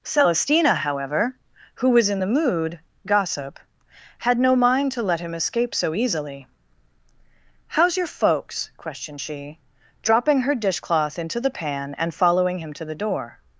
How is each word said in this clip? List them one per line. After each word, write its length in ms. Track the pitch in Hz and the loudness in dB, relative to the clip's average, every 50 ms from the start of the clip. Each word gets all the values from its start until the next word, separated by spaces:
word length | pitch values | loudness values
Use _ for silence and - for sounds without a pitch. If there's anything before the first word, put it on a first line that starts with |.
| _ | _
Celestina, 680 | - - - 285 175 165 - - - 294 330 330 262 175 | -2 2 4 4 4 2 0 0 2 2 4 4 2 2
however, 640 | 147 123 147 143 139 139 135 147 160 220 254 254 _ _ _ _ _ - - _ | 0 -2 -4 -4 -4 -4 -2 0 0 0 0 -4 _ _ _ _ _ -20 -20 _
who 160 | - 247 262 | 0 2 4
was 180 | 240 240 214 196 | 4 4 4 2
in 120 | 202 190 | 0 -2
the 140 | 185 190 233 | 0 0 0
mood 460 | 294 330 262 185 165 160 160 170 160 _ _ _ _ _ | 2 2 0 0 0 -2 -4 -6 -10 _ _ _ _ _
gossip, 540 | 196 208 208 190 170 - 151 135 139 - - - _ _ _ _ _ _ - - - - _ | 2 2 2 2 0 -6 -8 -8 -10 -14 -16 -20 _ _ _ _ _ _ -20 -20 -20 -20 _
had 200 | - 240 247 233 | 0 2 2 4
no 160 | 254 262 254 | 4 4 4
mind 380 | 247 247 247 254 269 285 277 - | 4 4 4 2 2 0 -2 -2
to 80 | 247 | -2
let 180 | 220 190 170 156 | 0 0 0 -2
him 140 | 175 170 165 | -2 -6 -6
escape 420 | 165 - - - 233 240 240 - | -6 -6 -4 0 -2 -2 -2 -2
so 180 | - 180 160 160 | -2 -2 -2 0
easily. 540 | 196 247 240 175 156 147 147 139 139 139 _ _ _ _ _ _ _ _ _ _ _ _ _ _ _ - _ _ _ _ _ _ _ _ | 0 -2 0 -2 -4 -4 -6 -10 -12 -16 _ _ _ _ _ _ _ _ _ _ _ _ _ _ _ -20 _ _ _ _ _ _ _ _
"How's 300 | _ - 302 339 359 - | _ 2 2 2 2 2
your 100 | 370 359 | -2 -4
folks?" 640 | - - - 233 185 160 143 - - - - - - _ | -6 -2 0 2 2 2 2 -2 -8 -10 -10 -10 -10 _
questioned 420 | - - 165 135 - - - 147 143 | -12 -12 -10 -10 -10 -12 -12 -12 -12
she, 400 | - - 151 143 143 143 156 _ _ _ _ _ _ _ _ _ _ | -10 -10 -10 -10 -10 -14 -14 _ _ _ _ _ _ _ _ _ _
dropping 380 | 220 220 233 240 302 285 269 | 2 2 4 4 4 2 2
her 120 | 240 262 285 | 2 0 0
dishcloth 640 | 233 208 196 185 - - - 175 160 151 151 - - | 0 0 -2 -2 -2 -2 0 2 2 2 0 -2 -6
into 220 | 165 165 - 233 | -6 -4 -4 -2
the 100 | 233 269 | -2 -2
pan 460 | - - 170 147 143 139 139 139 143 - | -4 -2 -6 -4 -4 -4 -6 -6 -4 -4
and 160 | 170 170 156 | -4 -4 0
following 460 | - 185 175 175 185 180 180 180 | 2 2 4 4 4 2 0 -2
him 160 | 175 160 156 147 | -4 -8 -10 -10
to 100 | - 165 | -10 -8
the 120 | 156 156 | -8 -6
door. 440 | 156 202 214 185 139 120 117 - _ _ _ _ | -4 -4 -2 -2 -4 -4 -8 -12 _ _ _ _